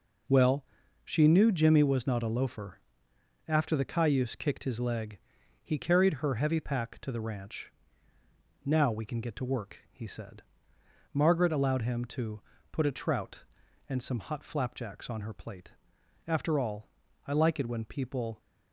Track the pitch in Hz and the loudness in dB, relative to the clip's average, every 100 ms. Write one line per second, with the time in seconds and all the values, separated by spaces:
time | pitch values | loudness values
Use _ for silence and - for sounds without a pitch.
0 | _ _ - 135 127 139 _ _ _ _ | _ _ 2 4 4 2 _ _ _ _
1 | - - 151 175 226 175 156 156 147 135 | -6 4 6 8 6 4 6 6 6 2
2 | 135 123 113 117 131 - 101 - _ _ | 0 0 0 -2 -2 -4 -12 -14 _ _
3 | _ _ _ _ - 156 - 143 131 - | _ _ _ _ -2 0 2 0 0 2
4 | 160 135 120 - 156 - 135 113 123 117 | 2 2 0 -2 -2 -2 -4 -2 -2 -2
5 | 110 104 _ _ _ _ _ 147 - 180 | -6 -12 _ _ _ _ _ -4 2 4
6 | 190 147 147 113 151 160 - 135 117 - | 4 2 -2 0 0 -2 -2 -4 -4 -8
7 | - 117 110 101 98 - - _ _ _ | -6 -4 -4 -6 -10 -12 -14 _ _ _
8 | _ _ _ _ _ _ 135 156 135 110 | _ _ _ _ _ _ 0 2 2 0
9 | 110 117 113 - 127 131 101 - _ _ | -4 -6 -6 -6 -4 -4 -4 -16 _ _
10 | 110 - 98 104 _ _ _ _ _ _ | -10 -10 -12 -16 _ _ _ _ _ _
11 | _ 139 151 170 175 151 139 131 117 120 | _ 2 2 4 2 2 0 0 0 -2
12 | 123 - 113 107 _ _ _ - 147 135 | -4 -6 -6 -8 _ _ _ -2 -2 -2
13 | - 123 95 - - _ _ _ - 131 | -2 -2 -4 -14 -20 _ _ _ -6 -6
14 | - 120 - 147 - 147 123 - 110 - | -4 -6 -4 -10 -6 -4 -4 -6 -10 -10
15 | - 110 104 - - 95 - _ _ _ | -8 -6 -6 -10 -12 -14 -16 _ _ _
16 | _ _ - 160 - 151 120 104 - _ | _ _ -4 -2 0 0 0 -4 -12 _
17 | _ _ - 147 160 160 117 117 110 - | _ _ -4 2 2 2 -4 -4 -6 -6
18 | 127 131 113 110 _ _ _ | -4 -4 -6 -8 _ _ _